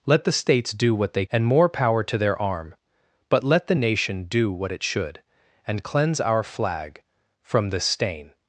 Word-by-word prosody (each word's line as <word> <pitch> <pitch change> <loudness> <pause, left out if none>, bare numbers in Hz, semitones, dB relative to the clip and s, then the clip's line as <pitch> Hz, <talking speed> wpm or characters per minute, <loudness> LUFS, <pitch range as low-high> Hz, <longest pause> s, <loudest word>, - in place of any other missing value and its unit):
Let 150 +3 +4
the 190 - +1
States 125 -6 +2
do 115 +2 +2
what 105 -2 -2
they 95 - -1
and 115 -1 +1
more 155 +9 +6
power 115 -7 +1
to 115 - -2
their 105 -1 0
arm; 85 -6 -4 0.5
but - - +3
let 165 +6 +3
the 190 - +2
Nation 110 - 0
do 110 +3 0
what 95 +1 -6
it 95 - -8
should - - -3 0.4
and 105 -1 -5
cleanse 150 +1 0
our 110 -1 +1
flag - - -6 0.4
from 100 - 0
this 90 -4 -2
stain. 80 -11 -1
110 Hz, 190 wpm, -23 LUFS, 95-130 Hz, 0.5 s, more